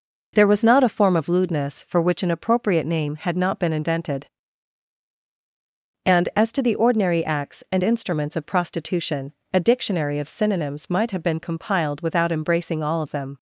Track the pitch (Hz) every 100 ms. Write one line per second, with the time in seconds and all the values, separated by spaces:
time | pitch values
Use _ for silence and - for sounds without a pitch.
0 | _ _ _ - 208 202 226 262 247 -
1 | 196 175 156 180 180 156 143 - - 180
2 | 170 175 180 170 - 233 214 170 151 165
3 | 147 151 180 170 185 - 170 156 156 165
4 | - 139 - _ _ _ _ _ _ _
5 | _ _ _ _ _ _ _ _ _ _
6 | - 180 180 - 226 - 240 - 233 220
7 | 185 170 160 147 143 - - 185 185 233
8 | - 156 147 170 - 185 175 170 - 175
9 | - 143 135 _ _ 185 175 247 - 175
10 | 147 147 147 - 214 185 147 143 - 175
11 | 233 185 165 160 - 165 - 190 151 143
12 | 165 170 170 160 156 170 - 156 151 165
13 | 156 147 135 139